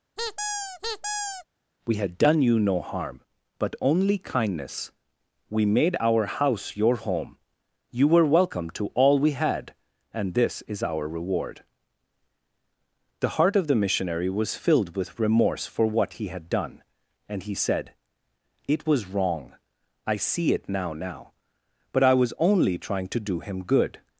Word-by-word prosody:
We 115 - +2
had 95 -4 -4
done 150 0 +5
you 120 -2 +4
no 100 -4 +2
harm, 65 - -7 0.4
but - - -2
only 190 +8 +3
kindness; 100 - -3 0.6
we 110 0 +1
made 155 - +3
our 115 -2 +2
house 125 -7 -1
your 115 +4 +3
home, 95 -7 -4 0.5
you 130 +4 +4
were 165 +1 +6
welcome 150 - +2
to 100 +3 -4
all 140 +3 +5
we 150 +2 +3
had, 135 - -2 0.4
and 100 -5 -4
this 120 -1 +1
is 105 -2 -6
our 80 -2 -2
reward." 85 +3 -4 1.6
The - - 0
heart 190 +5 +4
of 185 -5 +2
the 140 - +3
missionary 95 -4 0
was 105 +2 -2
filled 115 - +2
with 95 +2 -5
remorse 110 +1 +2
for 110 - 0
what 110 +1 0
he 105 - -5
had 90 -3 -10
done, - - -3 0.4
and 100 -2 -7
he 105 -1 -5
said: - - -1 0.7
"It 150 +3 0
was 135 -11 +1
wrong, 90 -9 -2 0.5
I 110 -1 0
see 165 - +1
it - - -4
now 95 -4 -3
now; 90 +3 -9 0.6
but 135 - +3
I 130 0 +8
was 125 -2 +2
only 170 - +3
trying 95 0 -4
to 120 - -2
do 100 -6 -3
him 95 0 -7
good. - - +1
110 Hz, 150 wpm, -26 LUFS, 95-135 Hz, 1.6 s, I